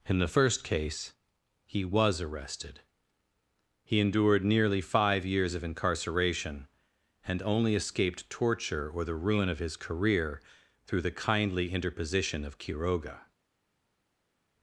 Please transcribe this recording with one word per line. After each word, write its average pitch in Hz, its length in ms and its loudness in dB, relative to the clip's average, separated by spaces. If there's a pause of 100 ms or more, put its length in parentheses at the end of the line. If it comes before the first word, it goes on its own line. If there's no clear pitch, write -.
In 95 80 4
the 90 100 4
first 131 380 2
case 78 500 -4 (520)
he 101 180 -4
was 95 380 2
arrested; 76 580 -10 (1040)
he 107 160 2
endured 104 460 4
nearly 104 340 4
five 101 460 2
years 95 280 0
of 85 100 -4
incarceration 82 1040 -2 (600)
and 92 140 -2
only 107 340 2
escaped - 540 -2
torture 87 600 -4
or 82 140 -4
the 82 100 -4
ruin 95 360 0
of 80 100 -4
his 82 160 -4
career 85 680 -2 (460)
through 92 140 0
the - 180 -4
kindly 95 540 0
interposition 85 720 -2
of 76 120 -12
Quiroga. 82 680 -4 (1400)